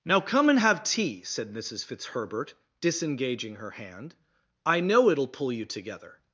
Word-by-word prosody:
"Now 190 Hz, +3 st, +5 dB
come 280 Hz, +9 st, +4 dB
and 285 Hz, -, +7 dB
have 220 Hz, -4 st, +5 dB
tea," 180 Hz, -, -1 dB
said 105 Hz, -, -6 dB
Missus 110 Hz, 0 st, -7 dB
Fitzherbert, -, -, -7 dB, 0.3 s
disengaging 135 Hz, -10 st, -2 dB
her 105 Hz, -1 st, -12 dB
hand. 110 Hz, -, -15 dB, 0.5 s
"I 165 Hz, +2 st, +4 dB
know 220 Hz, +7 st, +6 dB
it'll 140 Hz, -4 st, +1 dB
pull 130 Hz, -1 st, -5 dB
you 110 Hz, -2 st, -6 dB
together." -, -, -11 dB
150 Hz, 160 wpm, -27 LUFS, -, 0.5 s, and